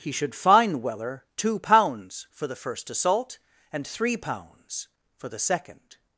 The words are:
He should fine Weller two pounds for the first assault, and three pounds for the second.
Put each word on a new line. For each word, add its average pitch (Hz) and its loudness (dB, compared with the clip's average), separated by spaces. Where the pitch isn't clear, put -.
He 151 -6
should 131 -4
fine 196 6
Weller 117 -6
two 214 -2
pounds 160 2
for - -8
the 123 -6
first - -10
assault, 196 0
and 143 -4
three 240 -2
pounds 98 -10
for - -12
the 110 -10
second. - -4